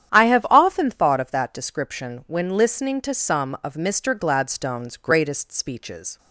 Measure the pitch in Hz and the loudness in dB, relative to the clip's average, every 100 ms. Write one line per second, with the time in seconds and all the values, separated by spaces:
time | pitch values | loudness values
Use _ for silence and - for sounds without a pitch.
0 | _ 208 226 247 - 277 359 - 285 - | _ 4 6 4 6 6 6 2 -2 2
1 | 156 135 127 135 127 - - - 139 - | 2 2 -2 -4 -4 -8 -8 -6 -6 -8
2 | 127 120 - 170 180 196 226 - 269 269 | -10 -12 -6 -4 -2 2 2 0 -4 -4
3 | 269 262 - 156 135 139 151 151 170 - | -4 -6 -2 -2 -2 -6 -8 -4 -4 -2
4 | - 214 165 135 127 - 135 120 120 - | -4 -2 0 0 0 -4 -6 -6 -10 -10
5 | - 160 147 139 - - - 120 - 85 | 0 2 2 -4 -8 -10 -8 -10 -12 -14
6 | 87 - _ | -14 -16 _